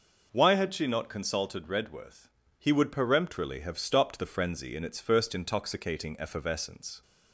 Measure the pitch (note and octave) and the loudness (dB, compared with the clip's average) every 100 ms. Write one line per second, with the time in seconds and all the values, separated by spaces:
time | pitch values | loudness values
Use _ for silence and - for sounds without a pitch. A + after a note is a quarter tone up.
0 | _ _ _ A2+ E3 F#3+ F#3+ - C#3+ A#2 | _ _ _ 6 6 6 2 0 0 0
1 | - G#2 G2 G#2 G2 F#2+ D#2+ G2 A2 C#2+ | -2 -6 -2 0 -2 -4 -2 -2 -2 -10
2 | - - - _ _ _ D3 D3 C#3+ C#3 | -14 -20 -20 _ _ _ 2 4 4 2
3 | A#2+ C#3+ F3 - D2 C2 D#2+ D#2+ - C3+ | 4 4 2 -4 -6 -6 -8 -8 2 2
4 | - - F2+ - F2 D#2+ C2 C2+ E2 - | 2 -2 -6 -2 -2 -2 -6 -8 -8 -8
5 | - A2+ A2 F#2 F2 G#2 - - F2+ D#2+ | 2 4 4 -6 -2 -4 -4 -6 -6 -6
6 | D#2 - D#2+ E2 E2 E2 - - - - | -6 -8 -6 -4 -4 -4 -6 -10 -14 -14
7 | _ _ _ | _ _ _